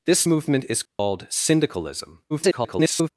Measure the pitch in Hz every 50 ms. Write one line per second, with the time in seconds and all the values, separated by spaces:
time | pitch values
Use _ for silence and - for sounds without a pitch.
0 | _ - 180 - - 175 165 156 147 - 143 131 - - 113 - - _ _ -
1 | 101 101 98 90 - - - - - - 160 156 151 - - 92 80 73 69 -
2 | - - 80 - _ _ 151 147 - 196 - - 120 - - 92 160 - - -
3 | 165 160 _